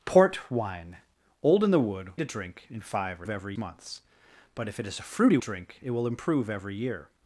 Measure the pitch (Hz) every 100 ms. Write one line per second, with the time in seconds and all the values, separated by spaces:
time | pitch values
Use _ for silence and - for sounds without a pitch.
0 | - 185 190 - - 120 104 87 85 87
1 | _ _ _ _ 143 196 208 175 113 95
2 | 95 90 139 110 92 - - 110 - 104
3 | 95 85 90 104 98 101 98 - - -
4 | _ _ _ - _ - 107 - 104 -
5 | - - 240 147 113 92 90 - 131 120
6 | 120 117 - 151 110 104 98 98 123 92
7 | 73 _